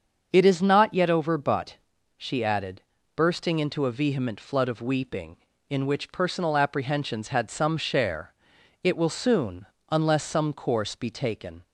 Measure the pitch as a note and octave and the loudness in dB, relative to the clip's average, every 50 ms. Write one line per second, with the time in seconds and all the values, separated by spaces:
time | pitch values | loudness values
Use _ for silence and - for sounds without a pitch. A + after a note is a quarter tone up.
0 | _ _ _ _ _ _ - F#3 F#3 G3 F#3+ D#3+ F#3+ G3 F#3+ G3+ G#3+ G#3+ - F3+ | _ _ _ _ _ _ 4 6 6 6 4 4 4 6 6 6 6 4 4 2
1 | F3 E3+ E3+ E3 D3 D#3+ E3 D3+ C#3 C3+ A2 F2+ F2 - - _ _ _ _ _ | 2 4 4 2 2 0 -2 0 0 0 0 0 -2 -8 -16 _ _ _ _ _
2 | _ _ _ _ - - C#3+ B2+ G#2+ G#2+ G#2+ G2+ G2 F#2+ F#2+ - _ _ _ _ | _ _ _ _ -8 -6 -4 -2 0 0 0 0 -2 -6 -12 -14 _ _ _ _
3 | _ _ _ - D#3 E3+ E3+ - - F3+ E3 D#3+ D3 D3 - D3+ C#3+ B2+ A#2 B2+ | _ _ _ 2 2 2 2 0 -2 -2 0 0 0 -2 -2 -2 -2 -2 0 0
4 | D3+ D3 C3+ C#3 B2+ B2 G#2 - - - - C3+ B2+ B2 A#2 - A#2 B2 C3+ C3 | 0 0 0 0 -2 -4 -4 -8 -10 -4 0 0 0 0 -2 -6 -4 -2 -2 -2
5 | C3 _ - G2 E2 D#2 F2 _ _ _ _ _ _ _ C#3+ C3+ C3+ C3+ C#3+ C#3 | -4 _ -8 -10 -10 -12 -18 _ _ _ _ _ _ _ -4 -2 0 0 -2 -4
6 | - - - - F#3 F3 - - F3+ D#3+ D3+ D3 C#3+ - - D3 B2 C3+ D3 C#3+ | -4 -10 -4 -4 -4 -4 -2 -2 -2 0 2 2 2 2 0 -6 -4 -2 -4 -4
7 | C#3 - - A2 G#2+ - C3+ B2 A2+ - - - D#3 D#3 D#3+ D#3 - - - C#3+ | -4 -4 -6 -8 -6 -2 -2 -2 -2 -2 -4 -2 0 0 0 -2 -4 -2 0 0
8 | A#2+ G2 D#2+ D#2 E2 - _ _ _ _ _ _ _ _ _ _ - F#3 E3 D3 | 0 0 -2 -6 -10 -14 _ _ _ _ _ _ _ _ _ _ -2 0 0 2
9 | E3 D#3+ - - - B3 A#3+ F#3 B2+ G2 F2+ F2+ - _ _ _ _ _ D#3 D#3 | 0 -2 -2 -2 0 2 2 2 0 -2 -6 -12 -16 _ _ _ _ _ -2 0
10 | D#3 D#3 D#3 D3 - - - E3 D3+ D3+ C#3+ - - D3+ B2 A2 G#2 - - _ | 2 2 2 0 0 -2 -2 0 0 0 -4 -4 -2 0 0 0 -2 -4 -6 _
11 | B2+ A2+ - - C#3 A#2 G#2 _ - F2 E2 E2 - _ | -8 -8 -6 -4 -4 -4 -4 _ -10 -14 -14 -16 -20 _